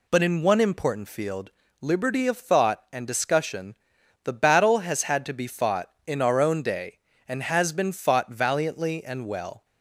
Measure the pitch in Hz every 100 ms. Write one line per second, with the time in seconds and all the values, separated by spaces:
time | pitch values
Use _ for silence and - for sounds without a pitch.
0 | _ 175 175 170 170 214 220 180 143 104
1 | 101 - 101 95 98 _ _ _ 139 180
2 | 254 262 254 233 - 165 113 104 _ 127
3 | 120 120 - 160 156 98 95 - _ _
4 | _ _ - 117 151 160 214 226 175 147
5 | - 143 135 127 123 - 117 95 87 _
6 | - 143 123 127 151 160 120 92 90 _
7 | _ _ - 131 131 165 175 156 190 185
8 | - 127 - 117 123 143 156 139 165 160
9 | - 127 110 95 87 - _ _